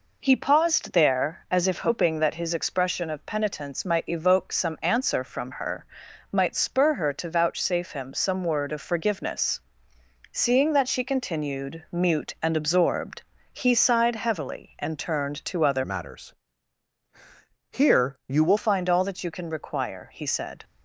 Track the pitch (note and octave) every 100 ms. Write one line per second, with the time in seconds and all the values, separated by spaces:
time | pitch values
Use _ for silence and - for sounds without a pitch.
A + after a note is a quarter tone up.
0 | _ _ - C4 - D4 E4 - - F3
1 | D3 C3 C#3+ E3+ _ F3+ F3+ F3 - A#3
2 | E3+ D#3+ D3+ - E3 E3 - - F3+ -
3 | D#3+ D3+ - G#3+ G#3+ - C#3+ C3+ F#3 E3+
4 | D#3+ E3 E3+ F#3 - - E3+ D#3+ E3 A3+
5 | - C3 B2+ - B2 - - F2+ - -
6 | - - _ G3 F#3 - - - D4+ B3
7 | D3+ C#3 E3 E3 E3+ - - F3+ F3 D3
8 | C3 - - F#3 F3+ D3+ C#3+ D3+ - E3
9 | G#3 G3+ A#2+ C2+ - - _ _ _ _
10 | _ _ - - - B3 D4+ D4 B3+ -
11 | B3 C4+ - D#3+ D3 C3+ C3+ D#3+ - F3
12 | F3+ D#3 - - E3 D#3+ D3+ F3+ D#3 D#2
13 | D#2 - _ _ _ - B3 A#3+ - A#3
14 | A#3 A#3 A#3 F#3 C3 C2+ - - D#3 D#3
15 | - D#3 C#3+ D3 - F3 D3+ C3+ C3 F#2+
16 | C#2+ B1+ - _ _ _ _ _ _ _
17 | _ - - - _ _ _ - C#4+ D3
18 | B2+ - - C#3 D#3 G#3 - G3 F3+ F3
19 | F#3+ F3+ F3 E3+ E3+ D#3+ - C#3+ A#2+ F#2+
20 | - - C#3+ - F#2+ C#2 - _